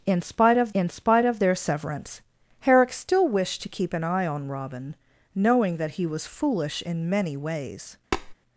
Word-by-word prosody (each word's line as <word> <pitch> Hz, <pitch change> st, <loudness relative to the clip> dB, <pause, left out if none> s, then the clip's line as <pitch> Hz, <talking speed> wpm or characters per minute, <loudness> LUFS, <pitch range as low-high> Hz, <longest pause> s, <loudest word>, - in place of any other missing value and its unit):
In 190 Hz, -3 st, +1 dB
spite 230 Hz, +6 st, +4 dB
of 240 Hz, -2 st, +2 dB
in 190 Hz, -3 st, 0 dB
spite 230 Hz, +5 st, +3 dB
of 240 Hz, -2 st, +1 dB
their 185 Hz, -3 st, +3 dB
severance, 150 Hz, -4 st, -5 dB, 0.4 s
Herrick 255 Hz, -1 st, +6 dB
still 370 Hz, +4 st, +2 dB
wished 190 Hz, -5 st, -1 dB
to 205 Hz, -, -8 dB
keep 185 Hz, -3 st, -5 dB
an 165 Hz, -2 st, -3 dB
eye 180 Hz, +2 st, 0 dB
on 145 Hz, -3 st, -5 dB
Robin 135 Hz, +1 st, -9 dB, 0.4 s
knowing 205 Hz, -3 st, +3 dB
that 155 Hz, -2 st, -4 dB
he 180 Hz, -3 st, -3 dB
was 155 Hz, 0 st, -6 dB
foolish 200 Hz, -, -3 dB
in 170 Hz, -1 st, -5 dB
many 185 Hz, -7 st, -1 dB
ways. 150 Hz, -2 st, -8 dB
180 Hz, 175 wpm, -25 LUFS, 155-225 Hz, 0.4 s, Herrick